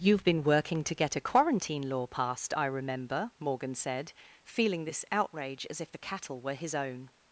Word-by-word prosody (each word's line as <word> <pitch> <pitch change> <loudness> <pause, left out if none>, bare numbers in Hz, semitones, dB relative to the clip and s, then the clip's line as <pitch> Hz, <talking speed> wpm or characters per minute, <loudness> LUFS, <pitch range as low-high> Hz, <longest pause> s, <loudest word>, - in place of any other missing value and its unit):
"You've 205 0 +6
been 165 -4 +5
working 150 +1 +4
to 165 - -1
get 155 -3 +1
a - - -1
quarantine 195 - +4
law 130 -2 -1
passed, 125 0 -2
I - - +2
remember," 135 - -3
Morgan 135 -3 -3
said, 130 +4 -3 0.3
feeling 200 -8 +1
this 160 -2 -3
outrage 150 -10 -1
as 160 - -5
if 165 - -8
the - - -12
cattle 165 -9 -7
were 135 +2 -3
his 160 +1 -5
own. 130 -2 -4
150 Hz, 190 wpm, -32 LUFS, 130-170 Hz, 0.3 s, You've